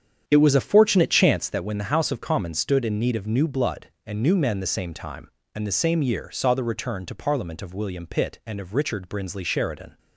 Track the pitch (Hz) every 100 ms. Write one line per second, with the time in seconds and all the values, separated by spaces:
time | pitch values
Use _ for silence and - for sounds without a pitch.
0 | _ _ _ 147 151 131 - 208 214 190
1 | 160 - 175 92 - 98 92 101 98 151
2 | 156 127 - 151 87 80 - 139 117 104
3 | 123 110 101 117 156 131 113 73 - _
4 | - 104 127 196 135 101 95 - 87 80
5 | 76 71 85 _ _ 107 104 95 165 165
6 | 135 90 65 - 131 123 117 110 - 98
7 | 92 113 - 147 87 - 90 92 104 90
8 | 87 - 87 - - 101 92 113 160 104
9 | 92 104 95 95 90 143 98 76 - _
10 | _